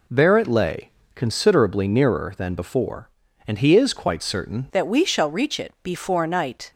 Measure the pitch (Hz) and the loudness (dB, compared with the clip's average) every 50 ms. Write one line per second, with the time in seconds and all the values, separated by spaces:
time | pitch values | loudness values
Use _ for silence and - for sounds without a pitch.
0 | _ _ 123 123 151 180 202 226 220 - 117 110 95 80 - - - _ _ _ | _ _ 2 4 4 6 6 4 2 2 2 2 2 0 -2 -6 -12 _ _ _
1 | _ _ _ - - 113 - - - 208 196 156 113 95 90 101 98 98 104 127 | _ _ _ -4 -4 -4 -2 2 2 4 6 6 2 2 0 -2 -2 0 2 2
2 | 143 127 95 71 76 90 101 - 95 90 90 85 85 - - 131 110 - - - | 2 2 2 0 -4 -8 -8 -8 -6 -6 -6 -6 -8 -4 -4 -4 -4 -4 -8 -12
3 | - _ _ _ _ _ _ _ _ - 107 98 135 147 165 214 277 262 - - | -14 _ _ _ _ _ _ _ _ -8 -4 0 4 6 6 6 4 2 -4 -4
4 | - - 85 82 - - - 98 - - 95 117 135 - - 196 156 160 220 285 | -4 -4 -4 -4 -6 -6 -6 -6 -6 -6 -6 -8 -8 -4 -4 -4 -2 0 0 0
5 | 370 - - - 160 147 151 190 269 294 - - 95 - _ _ _ 180 175 - | 0 0 0 -2 -2 -2 -2 -4 -4 -4 -4 -8 -10 -12 _ _ _ -10 -8 -8
6 | - - 185 170 165 160 175 180 156 131 117 - - - _ | -4 -2 -2 -2 0 -2 -2 -4 -4 -4 -8 -14 -20 -20 _